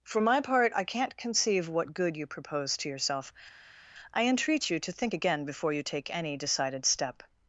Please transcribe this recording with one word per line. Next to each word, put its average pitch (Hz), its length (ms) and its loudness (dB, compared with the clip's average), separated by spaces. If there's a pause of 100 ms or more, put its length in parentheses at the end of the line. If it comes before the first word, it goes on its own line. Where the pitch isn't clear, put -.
For - 160 0
my 233 220 6
part, 247 340 4
I 196 80 2
can't 233 320 -4
conceive 202 540 0
what 160 240 0
good 170 240 0
you 151 80 -4
propose 143 520 -4
to - 120 -4
yourself. 135 420 -4 (840)
I 233 140 4
entreat 277 420 2
you 165 100 2
to 180 140 -6
think - 200 0
again 156 340 0
before 151 280 -2
you 147 80 0
take - 340 -6
any 156 220 -4
decided 135 480 -2
step." - 380 0 (260)